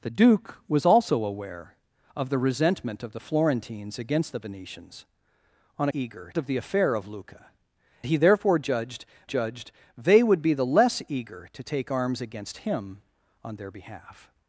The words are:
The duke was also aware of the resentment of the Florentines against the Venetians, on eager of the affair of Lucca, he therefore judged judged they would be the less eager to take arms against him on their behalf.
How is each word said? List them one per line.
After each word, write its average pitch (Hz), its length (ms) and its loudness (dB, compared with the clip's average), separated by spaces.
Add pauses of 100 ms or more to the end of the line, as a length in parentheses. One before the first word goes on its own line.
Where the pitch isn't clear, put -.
The 120 80 -6
duke 208 480 4 (100)
was 147 180 2
also 175 380 6
aware 101 520 -8 (400)
of 135 140 -4
the 135 100 0
resentment 123 640 0
of 110 100 -12
the 117 60 -8
Florentines 117 800 -2
against 143 340 -2
the 117 80 -6
Venetians, 95 680 -14 (720)
on 143 140 0
eager 110 460 -8
of 151 80 -2
the 131 120 -2
affair 151 380 0
of 101 120 -4
Lucca, 104 400 -16 (580)
he 151 120 0
therefore 180 420 4
judged 120 460 -6 (200)
judged 117 480 -6 (260)
they 196 260 6
would 196 180 2
be 156 120 2
the 135 120 0
less 196 420 2
eager 110 460 -8
to 131 100 -14
take 139 280 -6
arms 127 300 -2
against 110 360 -12
him 101 440 -6 (420)
on 110 120 -10
their 101 160 -12
behalf. - 580 -20 (180)